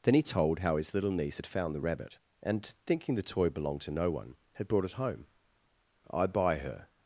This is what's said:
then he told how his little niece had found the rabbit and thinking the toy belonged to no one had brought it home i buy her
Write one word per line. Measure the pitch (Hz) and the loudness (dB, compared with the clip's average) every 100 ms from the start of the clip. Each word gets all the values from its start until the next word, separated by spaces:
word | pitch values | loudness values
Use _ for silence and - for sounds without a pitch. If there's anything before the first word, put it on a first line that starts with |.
then | - | 6
he | 139 | 6
told | 156 95 78 82 | 4 2 2 2
how | 90 78 | 2 2
his | 78 | 0
little | 101 101 | 0 0
niece | 90 73 | 0 -2
had | - - | -4 -4
found | 98 85 | -2 -2
the | 76 | -2
rabbit | 82 80 - - _ _ | -2 -4 -8 -16 _ _
and | - 107 - - | -2 -2 -4 -14
thinking | - 165 - | -2 -2 0
the | 117 | -2
toy | - 95 85 | -2 0 0
belonged | 78 73 73 | 0 -4 -4
to | - | -4
no | 76 87 | -2 0
one | 73 55 - _ | -2 -8 -20 _
had | - 101 | -10 0
brought | 104 | 0
it | 92 123 | 0 -4
home | 131 76 - _ _ _ _ _ _ _ - | -6 -6 -14 _ _ _ _ _ _ _ -6
i | 78 95 | 0 2
buy | 101 90 76 | 4 2 2
her | 69 52 - _ | -4 -10 -14 _